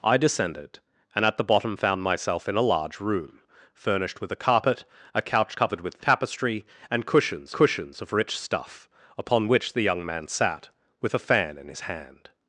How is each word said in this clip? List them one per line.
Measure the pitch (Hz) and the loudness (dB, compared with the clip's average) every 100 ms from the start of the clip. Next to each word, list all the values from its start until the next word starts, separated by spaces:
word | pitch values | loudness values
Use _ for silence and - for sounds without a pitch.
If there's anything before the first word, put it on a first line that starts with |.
I | 107 127 | 4 4
descended, | 147 - 90 76 73 - _ _ _ | 2 2 -2 -4 -14 -20 _ _ _
and | 104 | 0
at | 110 - | 2 2
the | |
bottom | 113 104 113 101 | 2 2 2 0
found | 101 95 | 0 0
myself | 95 87 - 87 - | 0 0 0 -2 -2
in | |
a | 101 | 0
large | 120 85 76 - | 2 2 0 -6
room, | 101 98 71 - _ _ _ | -2 -2 -4 -18 _ _ _
furnished | _ - 98 92 - | _ -2 0 -2 -6
with | 95 | -8
a | |
carpet, | - - 120 135 120 - - - | -2 2 4 4 0 -8 -20 -6
a | 110 | -4
couch | - 113 110 - | 0 0 0 0
covered | 117 90 | 0 0
with | 87 - | -6 -4
tapestry, | - 131 127 - 123 110 - - - | 2 2 0 -4 -4 -4 -10 -20 -6
and | 117 113 | -4 2
cushions | 156 - 80 71 | 2 2 -8 -12
cushions | - 151 - 73 - | 2 2 2 -8 -12
of | 92 | -4
rich | 104 107 - | -2 -2 -6
stuff, | - 92 - - _ _ _ - | -4 -6 -6 -18 _ _ _ -12
upon | - 117 107 | 0 2 4
which | 123 - | 2 0
the | 120 | -2
young | 101 87 | 0 0
man | 85 82 78 | -4 -6 -6
sat, | - 104 76 - _ _ _ | -2 -2 -2 -14 _ _ _
with | 110 | -4
a | 127 | -4
fan | - 117 80 73 | 2 2 2 -8
in | 71 | -14
his | - | -12
hand. | - 85 65 71 - _ | -10 -10 -12 -20 -20 _